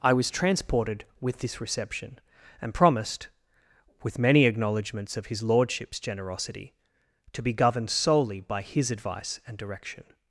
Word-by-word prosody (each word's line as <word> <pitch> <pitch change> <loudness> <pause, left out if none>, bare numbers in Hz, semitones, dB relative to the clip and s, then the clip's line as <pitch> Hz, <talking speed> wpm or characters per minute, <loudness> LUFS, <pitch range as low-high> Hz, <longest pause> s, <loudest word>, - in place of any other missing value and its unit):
I 130 - +7
was 125 0 +2
transported 120 - 0
with 125 0 -4
this 125 -3 -6
reception, - - -5 0.4
and 115 -2 -7
promised 135 - +4 0.7
(with - - -6
many 135 +2 +8
acknowledgments 105 -2 -2
of 110 -3 -7
his 115 -3 -5
lordship's 120 +2 +1
generosity) 95 -2 -7 0.6
to - - -7
be 125 0 0
governed 120 -1 +2
solely 145 - +3
by 100 +1 -6
his 125 +6 0
advice 115 -3 -6
and 115 -5 -14
direction." 100 -2 -10
115 Hz, 140 wpm, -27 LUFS, 105-125 Hz, 0.7 s, many